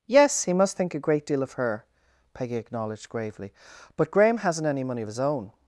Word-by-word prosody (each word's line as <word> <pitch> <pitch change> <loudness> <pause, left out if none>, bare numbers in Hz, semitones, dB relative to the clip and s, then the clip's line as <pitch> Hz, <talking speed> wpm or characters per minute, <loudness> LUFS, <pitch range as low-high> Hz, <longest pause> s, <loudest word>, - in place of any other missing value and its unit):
Yes, 285 +3 +7
he 180 - 0
must 195 +1 +3
think 180 -3 -2
a - - -3
great 150 +1 0
deal 140 -3 0
of 130 - -8
her," 115 -5 -3 0.5
Peggy 125 -2 -6
acknowledged 110 -1 -7
gravely." 105 -4 -8 0.4
But 155 -1 +2
Graham 215 +6 +6
hasn't 170 -7 -1
any 140 -3 0
money 125 -3 -5
of 110 - -7
his 105 +3 -10
own. 135 -7 -2
140 Hz, 210 wpm, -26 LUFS, 115-180 Hz, 0.5 s, Yes